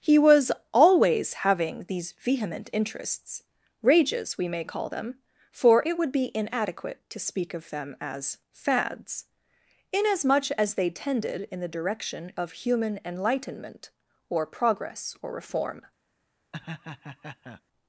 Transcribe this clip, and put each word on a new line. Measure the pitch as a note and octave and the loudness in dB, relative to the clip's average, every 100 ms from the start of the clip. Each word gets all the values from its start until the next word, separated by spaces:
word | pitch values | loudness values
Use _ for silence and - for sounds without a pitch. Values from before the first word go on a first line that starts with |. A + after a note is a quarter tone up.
(He | - D4+ | 6 6
was | D4+ D4 B3+ - _ | 10 8 6 -4 _
always | A#3 E4+ F4+ F#3+ D3+ D3+ - | 6 8 8 6 2 -2 -2
having | G3 F3+ D#3+ D3+ | 2 2 0 -4
these | F3+ F#3 E3+ | -6 -6 -6
vehement | - - C4 F#3+ - - | -6 -2 0 -2 -6 -6
interests | G#3+ G#3+ - - - - - _ _ _ _ | -2 -2 -4 -8 -8 -8 -16 _ _ _ _
rages | A3+ E4+ C4 - F2+ | 4 6 4 -2 -6
we | - F3 | -4 -4
may | E3+ | -4
call | E3 - - | -6 -6 -4
them, | - A3 - _ _ _ | -6 -8 -12 _ _ _
for | - B3 A3+ | 4 6 6
it | D#4+ F4 | 4 -2
would | D#4+ | 0
be | C4+ B3+ | 0 -2
inadequate | A3+ G#3 A#3+ G#3+ - - - _ | -4 -4 -4 -4 -6 -10 -12 _
to | F#3+ | -10
speak | - G3 F3 | -6 -4 -6
of | E3+ - | -8 -8
them | D3+ C#3 - | -10 -10 -10
as | D3 C#3 C3+ - _ | -10 -8 -10 -12 _
fads, | - - C4 - - - - - _ _ _ _ _ _ | -6 0 0 0 -8 -12 -14 -14 _ _ _ _ _ _
inasmuch | G4 G#4 F#4+ C4 C#4 C#4 | 0 0 2 2 2 0
as | - G#3 - | -2 -2 0
they | F3+ | -2
tended | - C#4+ C4 - F3 G3 | -2 -4 -2 -2 -6 -8
in | F#3 | -8
the | F3 | -6
direction | E3 E3+ A3 - D#3 F3 - | -4 -4 -4 -8 -10 -10 -8
of | E3+ - | -8 -6
human | A#3+ A#3+ A3 G3+ | -2 0 -2 -4
enlightenment, | F3 F3 G3+ C4 - - - - - _ _ _ _ | -8 -4 -2 -2 -6 -12 -14 -16 -20 _ _ _ _
or | E3 D#3 | -2 -2
progress, | - A#3+ G#3 - - - - | 0 0 0 -6 -10 -14 -10
or | - | -10
reform.) | - - D#3 - - _ _ _ _ _ _ _ D#3 - D#3+ E3 D3 D3+ C3+ D3+ - B2+ G#2+ _ _ | -10 -6 -4 -4 -8 _ _ _ _ _ _ _ -16 -12 -14 -14 -16 -18 -16 -18 -16 -18 -20 _ _